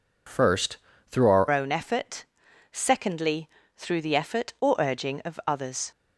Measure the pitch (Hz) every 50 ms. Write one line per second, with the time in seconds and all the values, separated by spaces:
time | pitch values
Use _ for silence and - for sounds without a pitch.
0 | _ _ _ _ _ - - - 131 95 90 - - - - - _ _ _ _
1 | _ _ - 127 123 110 95 95 95 - 143 139 139 139 147 165 - - 233 233
2 | - _ - - - _ _ _ _ _ _ _ _ _ - - - - 262 -
3 | - 202 170 156 165 160 151 160 156 _ _ _ _ _ _ _ - - 175 165
4 | 156 156 147 143 156 - - 233 240 - - _ 262 277 - - 156 139 131 131
5 | - 139 139 143 - - 156 - - - 147 135 139 131 127 - - - _ _
6 | _ _ _